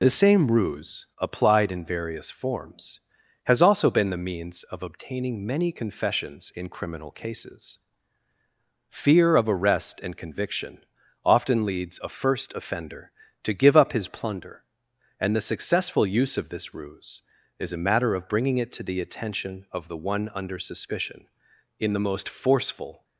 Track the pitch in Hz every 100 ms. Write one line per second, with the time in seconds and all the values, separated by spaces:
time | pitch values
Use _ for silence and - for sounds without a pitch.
0 | 131 - 196 202 131 113 90 73 78 -
1 | - _ 92 - 113 107 104 90 82 87
2 | 82 80 - - 127 104 80 - - -
3 | _ _ _ _ - 123 180 202 147 107
4 | 101 90 90 87 85 - - 87 90 -
5 | - 127 127 110 101 143 175 - 110 -
6 | 104 - 76 71 - - 90 - 87 80
7 | 76 - 113 113 - - - - _ _
8 | _ _ _ _ _ _ _ _ _ -
9 | 143 170 170 147 110 92 101 90 - -
10 | 92 87 82 76 104 - 69 - _ _
11 | _ _ 87 113 - 117 104 92 87 -
12 | 98 - 135 131 - 98 - 92 80 -
13 | - _ _ _ - 98 135 147 135 117
14 | 92 - 110 98 90 - _ _ _ _
15 | _ _ 101 107 - 110 - 175 - 143
16 | 101 104 131 - 80 85 - 80 73 78
17 | - - _ _ _ _ 90 85 92 110
18 | 120 92 - 107 135 127 117 - 95 92
19 | 87 - 110 104 98 95 95 90 82 82
20 | 90 101 107 98 95 92 - 92 - 101
21 | - - _ _ _ _ _ _ 107 101
22 | 101 98 - - 127 135 - - 71 76
23 | _